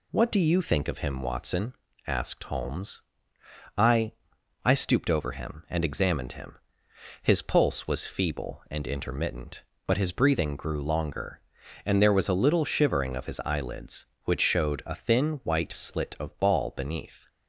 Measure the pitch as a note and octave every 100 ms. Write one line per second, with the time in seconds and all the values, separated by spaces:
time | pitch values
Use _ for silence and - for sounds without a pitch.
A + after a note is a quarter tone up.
0 | _ F3 A#3 G3+ D#3 F3+ - D2 D#2 C#2+
1 | D2 C2+ B1+ B1 - F2+ A2+ - _ _
2 | - C2 - - - C2+ B1 D2+ G2+ -
3 | _ _ _ _ - - - - A#2 A#2
4 | A2 _ _ _ _ _ - C3+ - A2+
5 | - D#2 B1 C2 A#1+ D2 - E2+ D#2+ C#2+
6 | F#2+ D#2 B1+ - - - _ _ _ -
7 | - - - G2 - F3+ E2+ - - D2
8 | - - F2+ C#2+ G1+ - _ D2+ C#2 C#2
9 | C2+ C2+ E2 B1 A#1 - _ _ - F#2+
10 | F#2+ - C#3 A#2 D2+ C#2+ D#2 D2+ C#2+ D#2+
11 | D2+ A#1 G#1+ - _ _ - - G#2 G2+
12 | G#2 G2 F#2 F#2 C3 E3+ D3 - D3 D#2
13 | C2 B1+ C2+ C2+ - D2+ B1+ A1 A#1 -
14 | - _ - F2 - F2+ D2+ D2 - D2+
15 | - A#2 D3+ D3+ - D#2+ E2 - - F2
16 | - - D2+ _ G2 E2 A#1 - C2+ D#2+
17 | - - - _